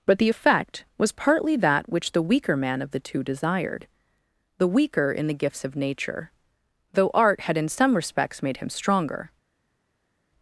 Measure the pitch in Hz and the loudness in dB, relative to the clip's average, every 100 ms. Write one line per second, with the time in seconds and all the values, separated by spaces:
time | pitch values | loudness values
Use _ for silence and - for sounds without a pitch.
0 | - 196 220 233 294 196 - - - - | 2 4 2 4 4 2 0 -12 -20 -2
1 | 214 - - 311 311 302 165 143 - 170 | -2 0 2 2 2 2 2 2 0 -4
2 | - 170 165 - - 143 131 131 139 135 | -2 -2 0 0 0 -2 -2 -4 -4 -8
3 | - 139 131 135 160 185 - - - _ | -6 -6 -4 -4 -2 -2 -4 -8 -14 _
4 | _ _ _ _ _ _ 185 214 302 - | _ _ _ _ _ _ 2 2 2 0
5 | 139 - 151 147 143 - 135 143 139 139 | 0 0 -4 -2 -4 -4 -8 -4 -4 -4
6 | - - 165 _ _ _ _ _ _ - | -6 -8 -12 _ _ _ _ _ _ 0
7 | 190 - 226 190 - 160 156 - 262 208 | 2 4 2 2 -2 -2 -2 2 2 2
8 | - - 139 - 139 127 - - - 196 | 0 -4 -4 -4 -6 -6 -8 -4 0 0
9 | 156 - 170 _ _ _ _ _ _ _ | 0 -6 -12 _ _ _ _ _ _ _
10 | _ _ _ _ | _ _ _ _